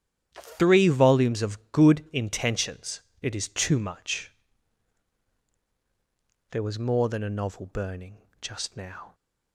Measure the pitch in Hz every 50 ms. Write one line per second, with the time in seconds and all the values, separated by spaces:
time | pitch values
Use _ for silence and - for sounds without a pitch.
0 | _ _ _ _ _ _ _ - - - - - 170 175 185 196 190 180 143 127
1 | 135 131 135 131 127 120 117 107 113 101 101 - _ _ - 151 156 151 156 151
2 | - - - 135 113 104 - - - 120 110 - - - 85 - - - - -
3 | _ _ _ _ - 131 110 101 - - _ - - - 160 123 104 92 87 -
4 | _ - - - - - _ _ _ _ _ _ _ _ _ _ _ _ _ _
5 | _ _ _ _ _ _ _ _ _ _ _ _ _ _ _ _ _ _ _ _
6 | _ _ _ _ _ _ _ _ _ _ - 117 107 107 107 107 117 120 123 120
7 | 120 113 117 107 104 104 104 101 101 98 - - 98 95 _ 104 98 95 92 90
8 | 90 92 104 101 _ _ _ _ - - 110 - - - _ 110 95 92 - -
9 | - - _ _ _ _ _ _ _ _